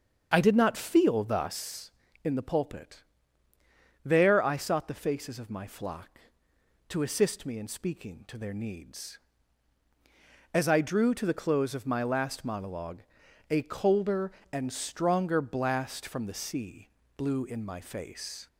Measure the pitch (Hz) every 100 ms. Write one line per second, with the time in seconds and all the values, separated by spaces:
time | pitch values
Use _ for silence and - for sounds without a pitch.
0 | _ _ _ 170 185 220 226 - - 330
1 | 359 117 107 101 - - - - - _
2 | _ _ 160 131 127 160 143 - - -
3 | _ _ _ _ _ _ _ _ _ _
4 | 135 160 185 202 131 143 - 160 - 143
5 | 156 143 - 123 107 101 101 - 98 80
6 | - - _ _ _ _ _ _ _ 170
7 | 143 - 202 - 135 113 107 - 185 160
8 | 104 85 - 117 107 101 110 87 78 -
9 | - - _ _ _ _ _ _ _ _
10 | _ _ _ - _ 175 156 156 147 190
11 | 233 240 185 160 - 143 135 139 131 120
12 | 120 131 131 - 123 104 98 87 85 90
13 | _ _ - _ _ 156 - - 196 202
14 | 196 190 190 - _ 139 131 - - -
15 | 170 180 180 165 135 127 127 131 131 -
16 | - 131 104 - - 143 101 - - _
17 | _ - 139 135 120 117 104 92 - 104
18 | 85 - - - -